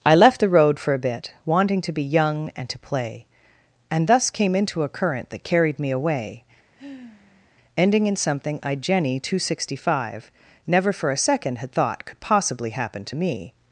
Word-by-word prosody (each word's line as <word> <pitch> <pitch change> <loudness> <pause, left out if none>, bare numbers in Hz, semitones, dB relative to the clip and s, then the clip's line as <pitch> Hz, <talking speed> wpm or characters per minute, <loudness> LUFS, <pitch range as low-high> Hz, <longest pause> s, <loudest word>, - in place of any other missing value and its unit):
I 155 - +8
left 250 +10 +8
the 210 - +3
road 150 -5 +6
for 145 - 0
a - - -4
bit, 125 -2 -5
wanting 190 +3 +2
to 170 0 -5
be 155 -2 -3
young 155 +1 0
and 130 -1 -9
to 130 - -5
play, 120 -2 -6 0.6
and 160 +1 +1
thus 245 +5 +5
came 200 -3 0
into 190 -6 0
a 140 - -3
current 160 -11 -4
that - - -11
carried 165 -5 +1
me 140 -2 -2
away, 130 - -3 1.3
ending 205 +5 +4
in 200 -1 0
something 150 -3 -2
I 140 -1 -3
JENNY 135 -2 0
two 160 +8 -3
hundred 185 - -1
sixty 140 -4 -2
five - - -4 0.4
never 185 +4 +3
for 160 -6 -3
a 135 - -2
second 245 - +1
had 130 +2 -10
thought - - -1
could - - -16
possibly 130 - 0
happen 110 -3 -6
to 130 - -9
me. 165 -7 -4
155 Hz, 195 wpm, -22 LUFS, 130-185 Hz, 1.3 s, I